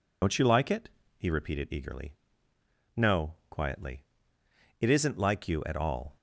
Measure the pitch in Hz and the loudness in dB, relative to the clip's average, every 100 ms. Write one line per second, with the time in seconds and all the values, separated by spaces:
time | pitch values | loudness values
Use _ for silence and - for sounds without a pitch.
0 | _ _ 98 - 127 117 139 214 - _ | _ _ -2 4 6 4 4 -4 -6 _
1 | _ _ 90 78 - 73 67 73 67 65 | _ _ -2 -2 -2 -6 -4 -8 -8 -10
2 | 69 - _ _ _ _ _ _ _ - | -12 -16 _ _ _ _ _ _ _ 0
3 | 113 92 78 - _ - 73 - 69 64 | 2 4 0 -10 _ -6 -4 -4 -10 -12
4 | _ _ _ _ _ _ _ _ 117 147 | _ _ _ _ _ _ _ _ 2 4
5 | 147 101 98 104 - 80 - 76 78 62 | 2 0 0 0 -2 -4 -2 -4 -2 -4
6 | 67 - | -8 -16